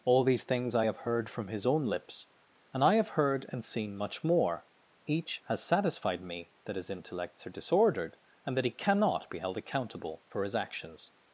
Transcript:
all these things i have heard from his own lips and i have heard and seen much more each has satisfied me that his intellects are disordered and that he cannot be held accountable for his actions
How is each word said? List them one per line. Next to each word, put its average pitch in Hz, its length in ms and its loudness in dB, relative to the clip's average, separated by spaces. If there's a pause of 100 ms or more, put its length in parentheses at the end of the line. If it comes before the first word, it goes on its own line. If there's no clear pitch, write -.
all 127 200 6
these 127 220 4
things 123 280 0
i 113 120 4
have 107 140 2
heard 117 300 0
from 104 200 -6
his 104 180 -4
own 143 200 2
lips - 420 -4 (440)
and 127 100 0
i 165 120 8
have 220 260 2
heard 139 300 2
and 123 120 -4
seen 104 360 -4
much 101 260 -4
more 123 420 2 (400)
each - 420 -2
has 113 140 0
satisfied 151 600 2
me 87 300 -10 (120)
that 98 120 -6
his 92 140 -6
intellects 90 560 -6
are 90 100 -10
disordered 165 600 2 (300)
and 131 100 -2
that 127 100 0
he 117 60 2
cannot 196 560 0
be 87 120 -8
held 92 180 -4
accountable 90 720 -6
for 101 140 -2
his 101 120 -2
actions 82 560 -6 (220)